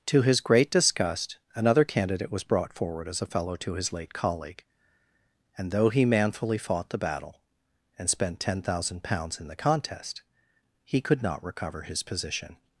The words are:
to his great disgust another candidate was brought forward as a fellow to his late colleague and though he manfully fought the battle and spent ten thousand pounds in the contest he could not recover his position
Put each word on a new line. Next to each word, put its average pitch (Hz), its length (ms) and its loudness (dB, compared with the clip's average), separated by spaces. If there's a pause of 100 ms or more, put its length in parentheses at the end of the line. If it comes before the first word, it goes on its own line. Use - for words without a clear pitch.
to 139 140 6
his 127 200 4
great 120 300 4
disgust - 680 0 (180)
another 117 300 6
candidate 95 460 -2
was 98 120 -4
brought 90 300 0
forward 85 340 -6
as 87 140 -6
a 101 40 -2
fellow 90 320 -2
to - 160 -6
his 87 200 -4
late 82 200 -10
colleague 82 500 -4 (960)
and 92 140 -4
though 107 180 4
he 127 160 6
manfully 110 520 2
fought 90 320 -2
the - 80 -4
battle 76 440 -6 (560)
and 92 120 -2
spent 87 300 0
ten 95 220 -2
thousand 90 420 -4
pounds 82 360 -4
in 78 80 -10
the 76 80 -12
contest - 680 -2 (600)
he 135 180 0
could 135 200 2
not 87 220 -2
recover 78 400 -6
his - 200 -6
position - 540 -8 (240)